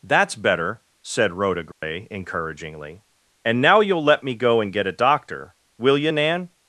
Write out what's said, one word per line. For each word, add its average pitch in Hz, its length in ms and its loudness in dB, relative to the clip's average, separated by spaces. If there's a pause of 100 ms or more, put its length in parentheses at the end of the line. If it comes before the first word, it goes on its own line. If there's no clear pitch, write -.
"That's 170 320 2
better," 98 460 0 (200)
said 104 320 0
Rhoda 90 300 -2
Gray 80 460 -10
encouragingly. 80 920 -10 (440)
"And 117 160 0
now 175 180 6
you'll 190 240 0
let 147 200 4
me 131 120 -6
go 117 260 2
and 101 120 -4
get 98 140 -2
a 95 40 -2
doctor, 117 640 -2 (220)
will 135 200 4
you, 151 140 -2
Nan?" 160 400 -2 (180)